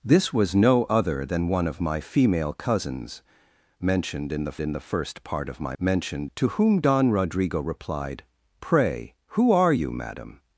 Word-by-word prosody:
This 175 +5 +4
was 100 -6 +1
no 120 +4 +6
other 80 -11 0
than 85 -1 -2
one 90 -1 0
of 80 - -7
my 80 -2 -2
female 85 - +1
cousins, 65 -2 -4 0.6
mentioned 90 -6 -2
in 75 -1 -3
the 75 - -8
in 75 -1 -3
the 75 - -8
first - - -5
part - - -6
of - - -12
my 65 - -6
mentioned, 90 -6 -2
to 130 - +1
whom 210 -3 +3
Don 135 -3 +4
Rodrigo 95 -3 -1
replied, 70 -2 -7 0.4
"Pray, - - 0 0.2
who 230 +1 +4
are 180 -4 +5
you, 100 - 0
madam?" - - -10
90 Hz, 170 wpm, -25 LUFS, 75-125 Hz, 0.6 s, no